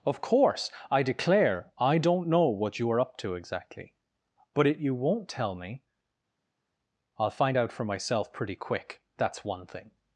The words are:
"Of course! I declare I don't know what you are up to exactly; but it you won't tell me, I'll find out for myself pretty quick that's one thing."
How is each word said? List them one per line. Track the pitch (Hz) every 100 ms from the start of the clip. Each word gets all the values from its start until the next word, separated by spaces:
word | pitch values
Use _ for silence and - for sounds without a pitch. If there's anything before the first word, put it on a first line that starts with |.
"Of | - 139
course! | - 247 226 - - - -
I | 135
declare | 131 123 - 202 147 90 - -
I | 127 160
don't | 165 180 170
know | 165 156
what | 101 104 -
you | 117
are | 117
up | 131 -
to | 101
exactly; | 90 85 90 - - 87 _ _ _ _ _ _
but | -
it | 143 151
you | 143
won't | 123 135 226 190
tell | - 110
me, | 92 90 131 _ _ _ _ _ _ _ _ _ _ _ _ _ -
I'll | 107
find | - 135 131
out | 113
for | - 107
myself | 98 - 113 101
pretty | - 104 90
quick | - 107 - - _ -
that's | 113 - 104
one | 90 90
thing." | 92 104 _ _